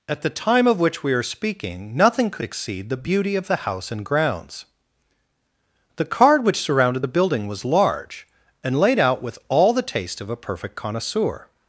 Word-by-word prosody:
At - - -5
the - - -1
time 245 +3 +3
of 235 -5 +4
which 165 -1 0
we 140 -2 +1
are 120 -1 +1
speaking, 115 - -6
nothing 230 - +4
could - - -7
exceed 100 -1 -7
the 130 - -3
beauty 195 +8 -1
of 190 -1 -3
the 190 -2 +1
house 95 -8 -6
and 105 -3 -7
grounds. 145 - -2 1.3
The 165 - -1
card 255 - +5
which 195 -4 +2
surrounded 130 -3 +2
the 140 - -2
building 150 - 0
was 100 -2 -8
large, - - 0 0.4
and 130 +2 -1
laid 260 - +4
out 130 0 +3
with 120 -1 -9
all 175 - +5
the 255 0 0
taste 95 - -6
of 100 - -10
a 120 - -5
perfect - - -9
connoisseur. 115 - -4
145 Hz, 190 wpm, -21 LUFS, -, 1.3 s, card